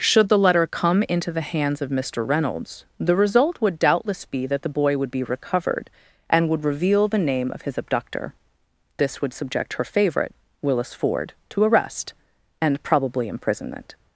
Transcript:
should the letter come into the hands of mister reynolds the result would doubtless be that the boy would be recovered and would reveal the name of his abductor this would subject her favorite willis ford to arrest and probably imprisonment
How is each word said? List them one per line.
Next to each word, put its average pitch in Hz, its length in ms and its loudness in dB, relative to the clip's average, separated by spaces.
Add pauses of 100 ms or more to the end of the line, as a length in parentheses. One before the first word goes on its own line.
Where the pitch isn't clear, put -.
should 214 280 4
the 208 100 4
letter 180 260 4
come 175 380 2
into 175 280 -2
the 160 140 -4
hands 147 340 -2
of 139 120 -4
mister 131 340 -4
reynolds 123 600 -4 (140)
the 170 160 2
result 214 460 2
would 190 160 0
doubtless 175 480 0
be 131 220 -4
that 139 160 -2
the 147 120 -6
boy 143 220 2
would 135 140 -2
be 131 100 -2
recovered - 720 -4 (360)
and 165 220 4
would 156 140 0
reveal 185 440 2
the 208 120 0
name 131 320 -2
of - 100 -10
his - 160 -6
abductor - 560 -4 (640)
this - 240 -2
would 131 100 -2
subject 127 420 -6
her 143 100 -4
favorite - 500 0 (260)
willis 123 360 -2
ford 80 380 -2 (160)
to 202 140 0
arrest - 520 0 (440)
and 143 220 0
probably 131 460 0
imprisonment - 680 -6 (220)